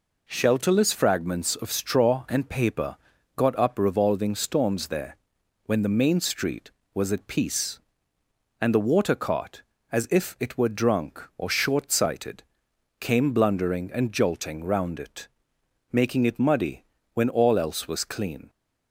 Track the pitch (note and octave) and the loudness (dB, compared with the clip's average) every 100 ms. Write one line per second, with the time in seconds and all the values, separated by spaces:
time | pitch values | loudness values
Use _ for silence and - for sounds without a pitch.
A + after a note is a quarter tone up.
0 | _ _ _ - B2 B2+ - F#3+ G#3+ - | _ _ _ 0 2 2 2 2 2 2
1 | A2+ F#2 E2+ F2+ E2+ - - - - C3+ | 2 2 0 -2 -2 -6 -6 -6 0 4
2 | A#2 B2+ - B2+ C3+ C3+ A#2 - C#2+ - | 4 2 -2 -4 -2 -2 -2 0 -6 -8
3 | _ _ _ - C3 - A#2+ - G2 F#2 | _ _ _ 0 0 2 0 2 2 4
4 | G#2 G2+ G#2 G2+ - D#3 A2 G2 - D#2 | 2 2 -2 -4 -2 0 0 -2 -4 -6
5 | C2 - _ _ _ _ - A2 G#2 G#2 | -8 -16 _ _ _ _ -2 0 2 2
6 | C#3 F3 - - F2+ A#1 - _ _ G2 | 2 2 -2 -4 -4 -4 -14 _ _ -4
7 | G2 G2+ - - F2+ - - - _ _ | -2 -2 -2 -2 -2 -4 -6 -10 _ _
8 | _ _ _ _ _ _ A#2 A2 G#2+ F3+ | _ _ _ _ _ _ 2 2 4 2
9 | G3+ C#3 - D#2 - - _ _ _ A#2 | 2 -2 0 -4 -4 -18 _ _ _ -4
10 | A2+ F3+ - - B2 - A#2+ G#2 A#2 G2+ | 0 0 0 -8 -8 0 -2 2 2 2
11 | C#2+ - - - F#2 - - C#3 - - | -4 -14 -18 -10 -4 -2 0 -2 -2 0
12 | E2+ C#2 - - _ _ _ _ _ _ | 0 -2 -10 -14 _ _ _ _ _ _
13 | - A#2+ C#3+ A2+ G#2+ F#2+ F2+ F2+ F2+ - | 0 2 2 4 2 2 0 -2 -4 -4
14 | B2 G#2 G2 E2 - D#2 E2+ G2+ F2+ D#2+ | -4 2 0 0 -8 -8 -2 -2 -2 -6
15 | C#2 - - _ _ _ _ _ _ A#2+ | -12 -16 -20 _ _ _ _ _ _ 0
16 | B2 C3+ A#2+ A2+ C3+ C#3+ E2 B1+ _ _ | 0 2 0 0 0 2 -2 -6 _ _
17 | _ - A#2+ A#2 A#2+ G#2+ D#2+ - - D#2+ | _ -2 0 4 4 4 0 -6 -8 -8
18 | - - G2 C#2 - _ _ _ _ | -6 -6 -6 -8 -16 _ _ _ _